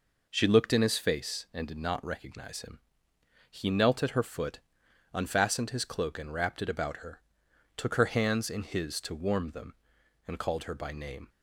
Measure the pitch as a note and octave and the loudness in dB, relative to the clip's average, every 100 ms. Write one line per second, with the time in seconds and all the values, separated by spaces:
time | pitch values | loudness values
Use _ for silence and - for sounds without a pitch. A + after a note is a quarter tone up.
0 | _ _ _ - G2+ A2 - A#2 A2 - | _ _ _ 2 8 8 8 4 4 2
1 | - D#2 - - - F2 D#2 D#2 E2+ F2 | 0 0 -4 -8 -8 -8 -6 -4 -2 -2
2 | - D#2+ C#2 - - - - - _ _ | -4 -8 -8 -14 -12 -12 -12 -16 _ _
3 | _ _ _ _ _ - G2+ G2 A2+ B2+ | _ _ _ _ _ -4 0 6 6 6
4 | C3+ A#2 - - D2 - _ _ _ _ | 0 0 -2 -4 -6 -6 _ _ _ _
5 | _ F2+ F#2 G2 G#2 - A#2 B2 - - | _ -4 0 4 4 2 -2 -4 -4 -2
6 | E2 - D2+ D#2 F2 - F#2 F2 D2 - | -4 -4 -8 -2 -2 -2 -4 -2 -4 -6
7 | E2+ - _ _ _ _ _ - - - | -14 -16 _ _ _ _ _ -6 -2 2
8 | A2+ A#2 A2 A2 - F#2+ G2+ F#2+ D#2 - | 4 4 2 2 -2 -6 -4 -4 -2 -6
9 | - D#2+ F#2 G2+ E2 - - - _ _ | -8 -4 0 0 -2 -8 -14 -18 _ _
10 | _ _ - F2 - E2 - D#2+ D2+ D2+ | _ _ -10 -4 -2 -2 -4 -8 -8 -8
11 | C#2+ C2+ - _ | -10 -10 -14 _